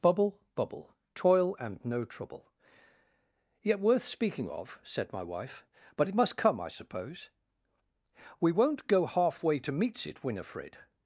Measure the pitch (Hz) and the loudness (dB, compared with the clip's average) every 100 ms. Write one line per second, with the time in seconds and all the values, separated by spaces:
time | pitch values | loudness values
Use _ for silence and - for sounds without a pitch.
0 | 175 180 202 - _ - 110 - - _ | 4 4 0 -2 _ -6 -4 -6 -16 _
1 | _ - 180 185 180 - 117 95 120 120 | _ 0 4 6 4 -2 -8 -6 -4 -4
2 | 117 - - - _ _ _ _ _ _ | -4 -10 -12 -12 _ _ _ _ _ _
3 | _ _ _ _ _ _ 208 202 202 254 | _ _ _ _ _ _ 0 2 4 4
4 | - - 220 - 92 80 - - - - | 0 -2 -2 -2 -6 -6 -10 -14 -8 -6
5 | 98 98 87 87 127 - _ _ - - | -4 -6 -6 -6 -8 -14 _ _ -14 0
6 | 165 202 226 - 226 117 82 - - 92 | 2 2 0 4 2 2 -6 -10 -10 -8
7 | 104 180 - _ _ _ _ _ _ _ | -8 -12 -18 _ _ _ _ _ _ _
8 | _ - - - 165 170 269 294 - 190 | _ -20 -20 0 2 4 2 0 2 2
9 | 165 180 175 - 165 147 - 139 233 - | 4 2 0 0 -2 0 -2 -2 -2 -4
10 | - - 135 98 - - 73 - - _ | -12 -6 -6 -6 -8 -12 -12 -16 -20 _